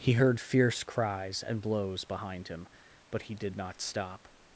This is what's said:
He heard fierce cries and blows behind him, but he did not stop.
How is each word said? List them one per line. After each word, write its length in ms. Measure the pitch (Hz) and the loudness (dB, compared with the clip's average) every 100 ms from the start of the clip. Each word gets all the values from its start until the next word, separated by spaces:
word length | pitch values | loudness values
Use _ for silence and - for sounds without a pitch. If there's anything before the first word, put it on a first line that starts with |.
He 120 | - | 4
heard 260 | 120 131 120 | 6 6 4
fierce 440 | - 131 123 - | 4 6 6 2
cries 600 | - - 107 98 95 95 - | -4 -2 0 -2 -4 -6 -4
and 140 | 117 | -4
blows 440 | 107 107 98 92 | 0 0 0 -4
behind 420 | - 92 98 92 90 | -4 -6 -6 -8 -8
him, 180 | 85 90 - - - - | -10 -12 -20 -20 -20 -8
but 100 | 110 | -8
he 140 | - | -6
did 200 | 104 101 | -6 -4
not 240 | 98 92 - | -4 -8 -6
stop. 480 | - 107 92 92 - - - | -6 -4 -4 -8 -18 -20 -20